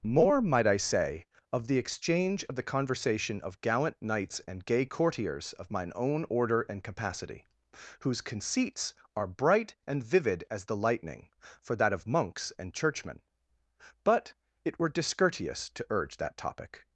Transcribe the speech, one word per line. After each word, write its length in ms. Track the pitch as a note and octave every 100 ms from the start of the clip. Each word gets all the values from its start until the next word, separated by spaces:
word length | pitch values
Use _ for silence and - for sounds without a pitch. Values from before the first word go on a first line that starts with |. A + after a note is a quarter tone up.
More 380 | G#2+ C3+ B3+ C#4+
might 240 | G#3+ B2+
I 120 | G#2+ G2+
say 500 | - G2+ D2 D#2 - _ _
of 140 | B2 A2+
the 100 | C3
exchange 680 | A#2+ - - E3+ F#3 G3
of 100 | -
the 100 | C3
conversation 760 | - C3+ C3+ B2+ B2+ G#2+ - G#2
of 200 | - -
gallant 360 | A#2 A#2 D#3 -
knights 380 | G#2+ G#2+ F#2 - -
and 180 | F#2
gay 180 | F2+ A#2
courtiers 720 | C3+ - E3 - G2 C#2+ -
of 160 | - F#2
mine 220 | G2+ F2+
own 320 | - B2+ D3+ -
order 360 | A#2+ A#2 A#2
and 200 | - G2+
capacity, 640 | G2 G2 G#2 - D2 A#1 _ _ _ - - -
whose 200 | C#3 A#2+
conceits 760 | - G#2+ - - B3+ - - - _
are 120 | - G2
bright 480 | F#2 C#3+ G#3 A3 -
and 180 | - C#3+
vivid 400 | A2+ F3+ B2 F2 -
as 160 | G#2+
the 100 | -
lightning, 540 | G#2 A2 A#2+ D#2+ C2+ - _ - -
for 140 | -
that 180 | A2+ G#2+
of 140 | F#2+ -
monks 440 | D#3+ G2+ - - -
and 160 | F#2
churchmen 480 | - D#3 - - - _ _ _ _ _ _ - _
but 300 | G3+ A#3 - - _ _
it 140 | E3 -
were 100 | E3
discourteous 800 | E3+ - - F#3 - D#2+ - -
to 160 | - -
urge 260 | G#2 C#2+ -
that 180 | D#2
topic." 520 | - - - - - _